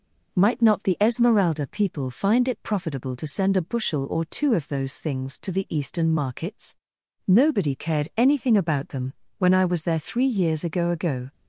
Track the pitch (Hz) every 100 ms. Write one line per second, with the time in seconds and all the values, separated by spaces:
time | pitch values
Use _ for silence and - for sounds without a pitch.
0 | _ _ _ - 202 254 226 208 - 170
1 | 220 240 240 220 175 151 139 - 202 -
2 | 131 - 190 240 254 233 - 202 160 139
3 | 131 127 147 - 196 190 170 233 - 143
4 | 135 165 165 - 294 196 - 139 135 -
5 | 156 131 131 - - 175 - 156 139 -
6 | 160 156 135 - 160 _ - _ _ _
7 | _ _ - 190 302 247 147 135 - 156
8 | 147 - 262 285 262 214 165 143 - 131
9 | 127 - - _ 180 185 180 175 - 160
10 | - 233 269 208 170 156 170 180 170 170
11 | 175 127 131 _